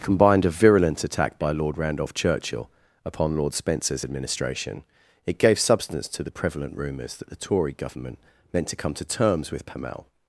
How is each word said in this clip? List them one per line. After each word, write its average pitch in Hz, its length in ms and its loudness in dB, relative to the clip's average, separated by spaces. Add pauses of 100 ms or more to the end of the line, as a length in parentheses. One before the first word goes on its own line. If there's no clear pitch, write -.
Combined 98 440 6
a 90 40 4
virulent 87 540 6
attack - 340 -2
by 78 140 -2
Lord 76 260 -2
Randolph 76 380 -4
Churchill - 560 -2 (340)
upon 78 320 -2
Lord 73 160 -2
Spencer's - 500 -4
administration, 65 840 -6 (420)
it - 120 -2
gave 110 220 6
substance 87 480 0
to - 160 -8
the 71 80 -8
prevalent 71 460 -6
rumours 67 400 -8
that - 100 -14
the - 80 -16
Tory 80 380 -2
Government 64 440 -10 (360)
meant 85 160 0
to - 80 -10
come 76 160 -4
to - 100 -8
terms 92 480 0
with - 140 -8
Pamell. - 400 -12 (220)